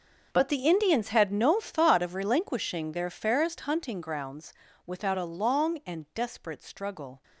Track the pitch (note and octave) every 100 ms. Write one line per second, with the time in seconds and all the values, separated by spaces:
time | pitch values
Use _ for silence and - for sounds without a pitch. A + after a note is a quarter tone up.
0 | _ _ _ - C4+ C#4 C4 F#4+ G#4 C#4
1 | G3+ A3 G3+ G3+ B3 G#4+ - - D#4+ F#3
2 | F3 F#3 G3 C4+ G4+ A#3+ - E3+ D#3 D#3+
3 | F3 - G#3+ B3+ E4 - - D#4+ D4 G3
4 | E3 D3+ C3+ C#3+ - _ _ _ - F3+
5 | G3+ F#3+ E3+ E3+ A3 C#4 D#4 E4 - E3
6 | D3 - A#3 - - D3 - - G3+ F#3
7 | C3+ C3+ _ _